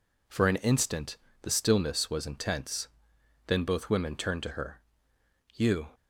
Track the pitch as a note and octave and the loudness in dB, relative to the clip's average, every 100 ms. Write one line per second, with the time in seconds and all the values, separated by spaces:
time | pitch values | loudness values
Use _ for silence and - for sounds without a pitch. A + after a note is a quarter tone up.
0 | _ _ _ - F#2+ F#2+ A2+ C3 - E2 | _ _ _ 2 4 4 2 2 2 -2
1 | D2 - _ _ - - A2 G#2+ D#2+ D2 | -6 -14 _ _ -2 0 4 4 4 -2
2 | - D#2 D2 C#2+ - D#2+ C2 - - _ | -2 -4 -4 -6 -4 -4 -4 -8 -10 _
3 | _ _ _ _ - F2+ F2 F2+ - G#2 | _ _ _ _ 0 0 2 -2 0 0
4 | E2 D2+ - F2 E2 D#2 - - _ _ | 0 -4 -4 -4 -6 -8 -10 -12 _ _
5 | _ _ _ _ _ - A2+ F2+ D2 _ | _ _ _ _ _ 0 2 2 -4 _